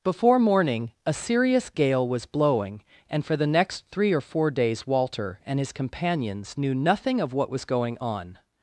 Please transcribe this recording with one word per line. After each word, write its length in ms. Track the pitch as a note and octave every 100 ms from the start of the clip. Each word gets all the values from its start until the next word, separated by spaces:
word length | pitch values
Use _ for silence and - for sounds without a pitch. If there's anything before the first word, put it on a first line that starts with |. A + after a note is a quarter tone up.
Before 360 | F#3 F3 A#3 B3+
morning 540 | A3+ G3 D#3+ A2+ A2+ _
a 80 | -
serious 560 | D3 - A#3 B3+ B3+ -
gale 380 | - C#3 C3 B2
was 180 | B2
blowing, 580 | - D3 D3 A#2+ G2 G#2 _ - _
and 160 | D#3
for 140 | - D3+
the 80 |
next 400 | D3+ D#3+ F#3+ - _
three 200 | F#3+ G#3
or 100 | D#3
four 280 | - D#3+ D#3
days 380 | C3 A#2 A2+ -
Walter 520 | C3 B2+ - G2+ F2
and 140 | - C#3
his 120 | C3+
companions 880 | - C3 - F3 E3+ A2+ G2 G2+ -
knew 160 | C#3
nothing 480 | C3 D#3 G3+ C4 B3+
of 120 | D3
what 180 | C3 C3+
was 140 | B2+
going 340 | - B2+ A#2+ A#2
on. 420 | B2 G#2 F2 F#2 _ _